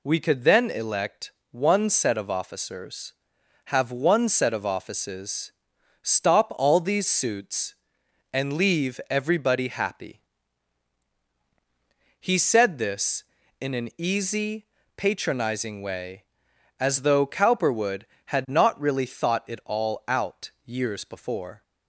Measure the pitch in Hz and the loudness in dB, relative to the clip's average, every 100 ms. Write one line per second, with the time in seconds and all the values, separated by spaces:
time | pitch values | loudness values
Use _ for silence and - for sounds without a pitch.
0 | 139 160 - 135 127 214 240 110 113 101 | 0 0 2 4 6 4 4 -4 -2 -2
1 | 104 _ - _ _ 120 143 196 214 - | -4 _ -18 _ _ 0 4 4 2 0
2 | 139 110 101 95 92 98 - 95 101 - | 0 0 -2 -4 -4 -10 -10 -10 -12 -14
3 | - _ _ _ _ _ - 135 120 123 | -16 _ _ _ _ _ -2 0 0 0
4 | 147 220 233 - 123 110 101 95 - 104 | 4 4 2 2 0 0 -2 -4 -4 -10
5 | - 95 101 - - _ _ _ _ _ | -8 -10 -8 -10 -12 _ _ _ _ _
6 | - - 175 180 - - 139 175 170 202 | -4 0 4 4 4 0 4 4 2 -2
7 | 185 - 123 101 98 - - _ _ _ | -2 -2 -2 -4 -8 -8 -8 _ _ _
8 | _ _ _ 135 139 151 196 165 131 123 | _ _ _ -4 -2 0 2 2 0 -6
9 | - 139 135 170 131 127 127 - 98 - | -4 -2 0 0 2 0 -2 -4 -4 -4
10 | 101 - _ _ _ _ _ _ _ _ | -16 -16 _ _ _ _ _ _ _ _
11 | _ _ _ _ _ _ _ _ _ _ | _ _ _ _ _ _ _ _ _ _
12 | _ _ - 185 - 226 240 139 107 101 | _ _ -2 0 4 6 4 2 -4 -2
13 | - - _ _ _ _ 135 127 120 - | -4 -6 _ _ _ _ -4 -4 -4 -4
14 | 170 202 196 214 214 214 _ _ _ - | -2 -2 -2 -2 -4 -6 _ _ _ -2
15 | 202 214 - 131 110 110 113 104 98 92 | 0 0 -2 0 -2 -2 -6 -6 -6 -6
16 | 90 95 _ _ _ _ _ _ 135 131 | -8 -14 _ _ _ _ _ _ -2 2
17 | 143 143 139 - 202 240 156 113 101 98 | 4 4 2 2 2 4 2 0 -2 -4
18 | - _ - 139 131 143 214 - 147 135 | -10 _ -4 -4 0 4 4 2 0 0
19 | 131 - 123 117 - 113 - 107 110 107 | -4 -2 0 0 -4 -12 -4 -2 -2 -4
20 | - 127 95 - - _ - 123 123 101 | -2 -2 -2 -6 -20 _ -10 -4 -2 -4
21 | - - - 110 90 107 _ _ | -10 -12 -6 -6 -6 -14 _ _